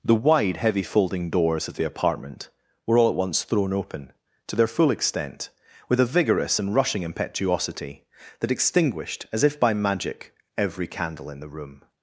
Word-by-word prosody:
The 115 Hz, -, +5 dB
wide, 110 Hz, -, +3 dB
heavy 110 Hz, -2 st, +1 dB
folding 90 Hz, -2 st, 0 dB
doors 80 Hz, -2 st, +1 dB
of -, -, -11 dB
the -, -, -2 dB
apartment 70 Hz, 0 st, -3 dB, 0.4 s
were 115 Hz, +1 st, +4 dB
all 120 Hz, -1 st, +7 dB
at -, -, 0 dB
once 95 Hz, -3 st, 0 dB
thrown 100 Hz, -4 st, 0 dB
open, 70 Hz, -9 st, -6 dB, 0.3 s
to -, -, -6 dB
their 115 Hz, +1 st, +4 dB
full 160 Hz, +7 st, +3 dB
extent, -, -, -2 dB, 0.4 s
with 125 Hz, -, +2 dB
a 130 Hz, -, +5 dB
vigorous 160 Hz, -2 st, +2 dB
and 100 Hz, 0 st, -3 dB
rushing 105 Hz, -, +2 dB
impetuosity 85 Hz, -3 st, -4 dB, 0.3 s
that 115 Hz, +2 st, -1 dB
extinguished, 155 Hz, 0 st, +1 dB
as 110 Hz, +5 st, 0 dB
if 150 Hz, 0 st, +2 dB
by 115 Hz, -3 st, +4 dB
magic, 100 Hz, -3 st, -3 dB, 0.2 s
every -, -, -2 dB
candle 80 Hz, -3 st, -6 dB
in 70 Hz, -1 st, -12 dB
the 75 Hz, -, -12 dB
room. 70 Hz, -2 st, -13 dB
100 Hz, 175 wpm, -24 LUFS, 85-115 Hz, 0.4 s, all